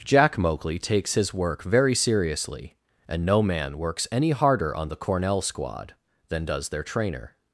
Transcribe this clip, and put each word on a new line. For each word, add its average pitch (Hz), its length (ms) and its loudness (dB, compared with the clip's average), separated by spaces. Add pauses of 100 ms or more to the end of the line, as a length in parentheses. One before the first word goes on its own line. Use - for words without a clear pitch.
Jack 143 320 6
Moakley 82 460 0
takes 104 320 0
his 104 200 0
work 87 300 -2
very 127 320 4
seriously 85 800 -2 (320)
and 85 180 -2
no 104 160 6
man 78 360 -2
works 82 340 -4
any 143 200 2
harder 127 440 2
on 80 140 -6
the - 60 -8
Cornell 92 460 0
squad - 540 -8 (340)
than 80 160 -4
does 73 240 -4
their 76 140 -6
trainer. 85 520 -6 (180)